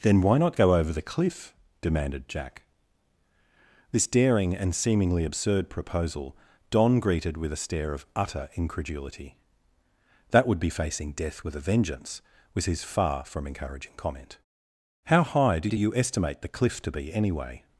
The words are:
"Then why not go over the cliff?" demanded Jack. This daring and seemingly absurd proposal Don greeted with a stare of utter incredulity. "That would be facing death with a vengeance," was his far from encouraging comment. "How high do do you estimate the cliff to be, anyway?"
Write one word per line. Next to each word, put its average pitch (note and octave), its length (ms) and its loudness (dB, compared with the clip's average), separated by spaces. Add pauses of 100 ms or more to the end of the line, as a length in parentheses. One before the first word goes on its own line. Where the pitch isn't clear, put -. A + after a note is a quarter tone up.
"Then G2+ 200 6
why G2+ 180 6
not E3 160 2
go F#2 200 6
over D#2+ 160 2
the D#2+ 120 -4
cliff?" - 500 -4 (260)
demanded C#2+ 480 -2
Jack. - 360 -10 (1300)
This - 160 2
daring A2+ 480 4
and F#2+ 180 -2
seemingly F2+ 520 2
absurd F#2+ 460 -2
proposal D2+ 680 -6 (340)
Don A#2 280 4
greeted F2 360 0
with D#2+ 160 -4
a D2 60 -6
stare D2+ 360 -4
of C#2+ 120 -8 (100)
utter G2 400 -6
incredulity. D2 840 -8 (920)
"That B2+ 180 6
would G2+ 120 2
be E2+ 100 0
facing D#2 440 -6
death D#2 300 -8
with D2 120 -8
a D2 40 -8
vengeance," D#2+ 640 -2 (320)
was F2+ 120 -4
his E2 180 -2
far D2 420 -2
from D2 220 -8
encouraging C#2 500 -12
comment. C#2 400 -10 (680)
"How E3+ 160 4
high B2+ 360 2
do G#2 100 -2
do G#2+ 100 0
you G#2 200 0
estimate F#2 460 -2
the - 80 -10
cliff - 320 0
to D#2 100 -6
be, D2 200 -8
anyway?" E2+ 520 -2 (160)